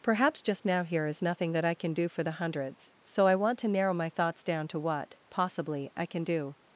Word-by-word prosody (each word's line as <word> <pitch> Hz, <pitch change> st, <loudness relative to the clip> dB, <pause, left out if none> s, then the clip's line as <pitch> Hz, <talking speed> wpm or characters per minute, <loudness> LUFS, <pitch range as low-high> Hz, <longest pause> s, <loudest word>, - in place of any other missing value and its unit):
Perhaps 265 Hz, +7 st, +4 dB
just 215 Hz, -2 st, -1 dB
now 180 Hz, -2 st, +3 dB
here 165 Hz, -2 st, 0 dB
is 150 Hz, +1 st, -4 dB
nothing 175 Hz, -1 st, 0 dB
that 165 Hz, -1 st, +1 dB
I 170 Hz, 0 st, +3 dB
can 165 Hz, -1 st, -3 dB
do 170 Hz, +2 st, +1 dB
for 170 Hz, -1 st, -3 dB
the 165 Hz, -, -2 dB
hundreds, 160 Hz, -5 st, -5 dB
so 195 Hz, -2 st, +4 dB
I 185 Hz, -, +8 dB
want 220 Hz, +6 st, +2 dB
to 235 Hz, -, -1 dB
narrow 195 Hz, -2 st, +3 dB
my 165 Hz, -2 st, -1 dB
thoughts 165 Hz, 0 st, -1 dB
down 160 Hz, -4 st, -1 dB
to 160 Hz, -, -4 dB
what, 155 Hz, -2 st, -3 dB
possibly, 165 Hz, -6 st, -2 dB
I 170 Hz, -, -2 dB
can 170 Hz, 0 st, -4 dB
do. 155 Hz, -5 st, -2 dB
170 Hz, 240 wpm, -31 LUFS, 160-185 Hz, -, I